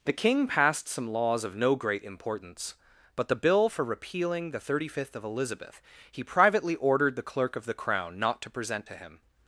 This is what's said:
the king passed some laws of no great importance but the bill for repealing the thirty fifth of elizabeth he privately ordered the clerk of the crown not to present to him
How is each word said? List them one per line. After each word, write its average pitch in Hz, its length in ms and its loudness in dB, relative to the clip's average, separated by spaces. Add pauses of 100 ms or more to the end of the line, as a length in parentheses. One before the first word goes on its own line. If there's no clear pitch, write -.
the - 80 2
king 262 340 2
passed 151 400 2
some 123 200 -6
laws 117 360 2
of 95 120 -6
no 123 200 4
great 107 280 -2
importance 95 720 -8 (400)
but - 120 0
the 131 80 2
bill 190 340 4
for 151 160 -4
repealing 170 640 -4
the 131 100 -6
thirty 151 280 -2
fifth 143 280 -6
of 113 80 -10
elizabeth 110 580 -6 (300)
he 131 120 -10
privately 185 520 4
ordered 135 400 2
the - 60 -6
clerk - 340 -2
of 110 100 -8
the 113 100 -2
crown 90 420 -2
not 110 240 0
to - 80 -12
present 110 380 -6
to 98 100 -14
him 87 240 -16 (280)